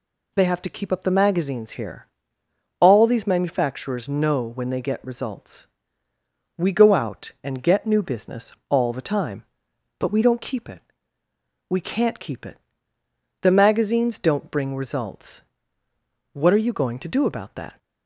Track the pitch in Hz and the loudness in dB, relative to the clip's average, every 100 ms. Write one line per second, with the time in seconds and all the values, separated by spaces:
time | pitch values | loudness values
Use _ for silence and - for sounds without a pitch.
0 | _ _ _ - 180 180 180 - 202 180 | _ _ _ 0 0 0 -6 -8 -6 -2
1 | 190 190 202 180 143 127 110 - 101 - | 0 2 2 0 -4 -6 -8 -8 -10 -10
2 | - _ _ _ _ _ _ _ 180 208 | -20 _ _ _ _ _ _ _ 8 8
3 | 226 240 202 180 175 - 147 - - 123 | 6 2 2 0 0 -2 -2 -4 -6 -6
4 | 127 143 151 143 117 117 123 127 127 123 | -4 -2 0 0 -4 -6 -4 -4 -4 -6
5 | 127 123 117 98 - - - _ _ _ | -8 -8 -8 -8 -16 -20 -20 _ _ _
6 | _ _ _ _ _ - 185 185 214 170 | _ _ _ _ _ -4 -2 6 6 6
7 | 113 98 - _ 139 131 143 196 220 214 | 0 -8 -18 _ -8 -2 2 0 2 -2
8 | 180 117 - 117 - - _ 139 120 120 | 0 -6 -6 -12 -12 -20 _ 0 0 -4
9 | - 208 143 101 - _ _ _ _ _ | -4 -4 -4 -8 -16 _ _ _ _ _
10 | - 214 233 233 - 247 - 90 _ _ | -2 2 2 2 -4 -8 -8 -18 _ _
11 | _ _ _ _ _ _ _ 180 - - | _ _ _ _ _ _ _ -4 -4 -2
12 | 233 - - 131 - - _ _ _ _ | -2 -2 -10 -10 -10 -16 _ _ _ _
13 | _ _ _ _ 185 190 208 214 208 233 | _ _ _ _ 2 6 4 4 0 0
14 | 240 220 165 143 - 147 135 135 131 139 | 0 0 0 0 -2 -4 -4 -6 -4 -4
15 | 107 - - - _ _ _ _ _ _ | -6 -10 -18 -20 _ _ _ _ _ _
16 | _ _ _ 143 160 208 220 226 127 120 | _ _ _ 0 2 4 0 -2 -4 -4
17 | 160 254 285 117 98 - 85 - _ _ | -4 0 0 -2 -10 -12 -12 -16 _ _